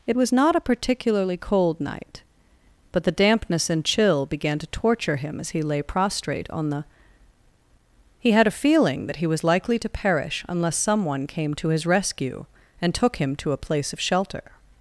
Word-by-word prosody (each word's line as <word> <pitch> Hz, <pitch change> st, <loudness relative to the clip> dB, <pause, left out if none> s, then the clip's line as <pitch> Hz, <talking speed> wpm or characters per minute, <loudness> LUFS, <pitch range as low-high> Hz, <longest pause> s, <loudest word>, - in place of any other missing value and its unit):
It 230 Hz, 0 st, +1 dB
was 250 Hz, -1 st, +2 dB
not 295 Hz, +7 st, +5 dB
a 340 Hz, -, +3 dB
particularly 230 Hz, -8 st, 0 dB
cold 175 Hz, -5 st, 0 dB
night, 140 Hz, -, -9 dB, 0.7 s
but 180 Hz, -, -1 dB
the 180 Hz, -, +2 dB
dampness 195 Hz, -4 st, +3 dB
and 160 Hz, -2 st, 0 dB
chill 175 Hz, -6 st, +3 dB
began 150 Hz, 0 st, -3 dB
to 165 Hz, -, -10 dB
torture 225 Hz, -5 st, 0 dB
him 145 Hz, +2 st, -8 dB
as 165 Hz, -, -6 dB
he 160 Hz, -, -3 dB
lay 150 Hz, -1 st, -1 dB
prostrate 190 Hz, +6 st, -2 dB
on 155 Hz, -2 st, -3 dB
the. 145 Hz, +1 st, -5 dB, 1.3 s
He 240 Hz, -, +3 dB
had 225 Hz, +1 st, +7 dB
a 210 Hz, -, -2 dB
feeling 285 Hz, -, +3 dB
that 145 Hz, 0 st, -6 dB
he 170 Hz, +2 st, -1 dB
was 160 Hz, 0 st, -1 dB
likely 185 Hz, +8 st, +2 dB
to 220 Hz, -, -5 dB
perish 160 Hz, -9 st, -1 dB
unless 170 Hz, -2 st, -1 dB
someone 150 Hz, -11 st, 0 dB
came 150 Hz, 0 st, -4 dB
to 165 Hz, +1 st, -3 dB
his 160 Hz, 0 st, 0 dB
rescue 175 Hz, -7 st, 0 dB, 0.4 s
and 175 Hz, 0 st, +1 dB
took 245 Hz, +5 st, +1 dB
him 140 Hz, -3 st, -2 dB
to 150 Hz, -, -3 dB
a 135 Hz, -, -1 dB
place 145 Hz, -2 st, -3 dB
of -, -, -8 dB
shelter. 185 Hz, +1 st, -1 dB
170 Hz, 185 wpm, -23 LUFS, 150-215 Hz, 1.3 s, had